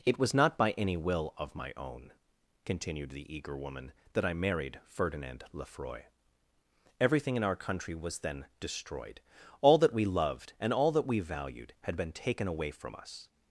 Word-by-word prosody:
"It 125 0 +4
was 130 0 +3
not 140 +3 +6
by 110 -2 +5
any 95 -4 -1
will 80 -2 -1
of - - -7
my - - -8
own," 65 -1 -11 0.5
continued 80 -7 -4
the 70 +2 -12
eager 70 -2 -8
woman, 65 -2 -9 0.2
"that - - +2
I 90 - +1
married 85 -7 -1
Ferdinand 65 -4 -4
Lefroy. - - -10 1.0
Everything 135 0 +4
in 120 - +1
our 95 -2 +2
country 90 -2 -5
was 85 +1 -6
then 70 -5 -6
destroyed. - - -7 0.4
All 145 +3 +11
that 160 - +6
we 110 -2 +2
loved 90 -5 -1
and 110 +2 0
all 140 +5 +5
that 155 -3 +2
we 120 -4 +2
valued 70 -9 -8
had - - -4
been 80 - -3
taken 120 +1 -2
away 80 -4 -3
from - - -12
us. - - -13
85 Hz, 180 wpm, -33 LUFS, 70-115 Hz, 1.0 s, All